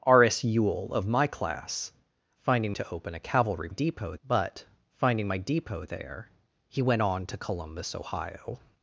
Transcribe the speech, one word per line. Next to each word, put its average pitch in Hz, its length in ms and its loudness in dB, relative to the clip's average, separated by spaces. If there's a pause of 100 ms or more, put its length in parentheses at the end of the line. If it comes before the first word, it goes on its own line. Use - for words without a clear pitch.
R 127 200 10
S 113 200 4
Ewell, 107 500 2
of 98 120 0
my 123 220 2
class, - 640 -6 (480)
finding 113 360 0
to - 120 -6
open 85 240 -8
a 82 60 -8
cavalry 107 500 0
depot, 95 580 -4
but, 120 380 -2 (320)
finding 113 320 0
my 95 100 -2
depot 98 480 -4
there, - 460 -10 (380)
he - 120 -4
went 120 200 2
on 92 260 0
to 113 100 -8
Columbus, 85 600 -6
Ohio. 85 640 -8 (220)